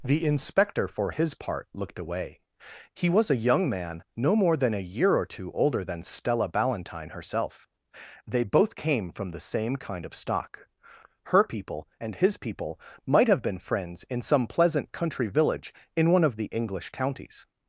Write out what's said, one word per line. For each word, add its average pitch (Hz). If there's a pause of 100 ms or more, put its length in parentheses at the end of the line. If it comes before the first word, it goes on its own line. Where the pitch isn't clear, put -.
The 151
Inspector 147
for 95
his 160
part -
looked 98
away. 87 (560)
He 175
was 208
a 135
young 127
man 87 (140)
no 139
more 180
than 127
a 104
year 110
or 95
two -
older 113
than 85
Stella 120
Ballantyne 92
herself. - (580)
They 120
both 165
came 113
from 98
the 80
same 117
kind 90
of -
stock. - (560)
Her 196
people 92 (140)
and 113
his 202
people 87 (260)
might 185
have 175
been 98
friends 90
in 123
some 127
pleasant 156
country 143
village 101 (240)
in 165
one 175
of 117
the 110
English 98
counties. - (240)